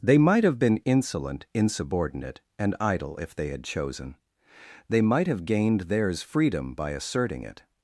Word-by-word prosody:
They 135 +3 +7
might 180 +10 +6
have 175 -10 +4
been 115 -3 +4
insolent, 125 - 0
insubordinate, 90 - -2 0.2
and 100 -2 -1
idle, 105 -4 -2
if - - -10
they 75 - -4
had 70 - -9
chosen. 65 -1 -6 0.7
They 115 0 +4
might 135 +12 +3
have 105 - -2
gained 110 +1 +2
theirs 95 -2 -1
freedom 145 - -1
by 75 +2 -5
asserting 75 - -3
it. - - -15
105 Hz, 160 wpm, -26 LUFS, -, 0.7 s, They